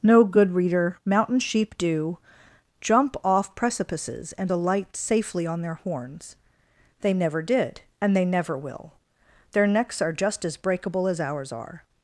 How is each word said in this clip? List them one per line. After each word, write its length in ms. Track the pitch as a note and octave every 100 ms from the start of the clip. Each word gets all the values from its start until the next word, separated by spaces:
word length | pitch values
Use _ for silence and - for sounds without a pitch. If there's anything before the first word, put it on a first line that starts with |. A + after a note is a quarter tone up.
No, 200 | G#3+ A#3
good 280 | G#3+ G#3 G3+
reader, 460 | F3+ F3+ F3 F3 -
mountain 340 | - G3 - B3+
sheep 380 | - A3 G#3+ -
do 400 | E3+ D#3 D#3 E3+ _ - - _ _ _
"jump 360 | - A3+ C#4 -
off 320 | F#3+ F#3+ G3
precipices 800 | - A#3+ - F#3 D#3+ - - -
and 180 | - F#3
alight 460 | F3+ F3 G3 F#3+ -
safely 500 | - A3 G#3 F3+ E3+
on 160 | E3+
their 120 | E3+
horns." 640 | E3 F#3+ D3 B2 D#3 - - _ _ _ _ _ _
They 100 | G#3
never 280 | F#3 E3+ D#3
did; 400 | E3 B3+ C3 - _ _
and 160 | G3+ F#3+
they 80 |
never 320 | F3+ F3+ F3 C#3
will. 380 | C#3+ - E3 _ _ _ _ _ _
Their 140 | G#3 G3+
necks 340 | G#3 A#3+ -
are 120 | D#3+
just 320 | D#3+ G3 -
as 120 | E3+ -
breakable 520 | F#3+ F3+ G3 F#3 F#3
as 120 | E3+
ours 320 | C#3+ D3 C3+
are. 320 | A#2 A2 E3+ _ _